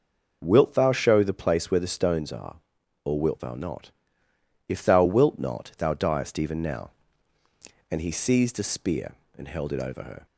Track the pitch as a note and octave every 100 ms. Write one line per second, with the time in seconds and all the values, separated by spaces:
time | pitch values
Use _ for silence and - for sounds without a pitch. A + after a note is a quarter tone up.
0 | _ _ _ _ D#2+ A2+ D3+ - C3 B2+
1 | - G#2+ G2+ F#2+ - E2+ - F2+ F2 -
2 | F2+ E2 D2 A#1+ G1+ - _ _ _ _
3 | C#2+ D2 D#2 - B1+ B1 E2+ C2+ - _
4 | _ _ _ _ _ _ - F#2+ - F#2
5 | F2+ G#2 D3 - C2 A#1+ - - D#2+ D2+
6 | F2 D2 C#2 - D2+ D#2+ D#2+ B1 G1+ _
7 | _ _ _ _ _ _ - _ _ E2
8 | E2+ - - B2+ B2 - G2+ - G2 C#2+
9 | G1+ - _ - C#2 D#2 D2 C#2 B1+ B1+
10 | - - -